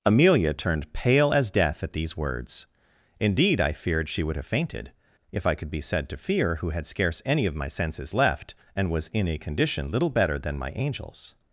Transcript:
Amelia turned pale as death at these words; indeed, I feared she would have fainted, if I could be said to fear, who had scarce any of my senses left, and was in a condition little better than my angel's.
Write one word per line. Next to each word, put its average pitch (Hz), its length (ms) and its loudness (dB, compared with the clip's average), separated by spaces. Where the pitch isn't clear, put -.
Amelia 110 480 6
turned 80 400 -2
pale 143 400 2
as 135 180 2
death 82 320 2
at - 100 -8
these 80 240 -4
words; 64 480 -6
indeed, 117 420 4
I 73 100 2
feared 80 380 -2
she - 140 -2
would 78 120 -2
have 73 120 -8
fainted, 117 480 -4
if 98 140 -2
I 82 80 4
could 76 160 -6
be 78 100 -4
said 78 280 -2
to 80 80 -8
fear, 117 400 0
who 85 140 -4
had 80 160 -4
scarce 87 400 0
any 135 200 2
of 76 100 -2
my 71 120 -6
senses 76 460 -4
left, 104 400 0
and 95 140 0
was 82 220 0
in 104 140 0
a 80 120 0
condition 76 520 -2
little 147 200 0
better 87 280 2
than 71 200 -4
my 67 120 -4
angel's. - 640 -8